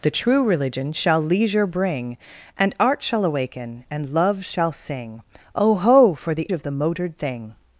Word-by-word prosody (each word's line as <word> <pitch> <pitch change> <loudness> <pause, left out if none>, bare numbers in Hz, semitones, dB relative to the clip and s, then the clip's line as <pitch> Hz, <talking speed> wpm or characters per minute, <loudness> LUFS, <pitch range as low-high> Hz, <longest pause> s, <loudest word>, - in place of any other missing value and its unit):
The 150 - +1
True 260 - +3
Religion 140 - -2
shall 160 0 +3
leisure 205 +6 +1
bring; 165 -10 -4 0.4
And 195 0 +1
Art 260 +3 +2
shall 225 -4 0
awaken 125 -6 -5
and 150 -1 -6
Love 190 +6 0
shall 165 -2 -1
sing: 120 -6 -5 0.3
Oh, 215 +1 +3
ho! 230 0 +6
for 160 +4 -4
the 160 +1 -5
of 170 -6 -3
the 145 - -6
motored 165 +4 -3
thing! 120 -6 -7
160 Hz, 170 wpm, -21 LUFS, 135-195 Hz, 0.4 s, ho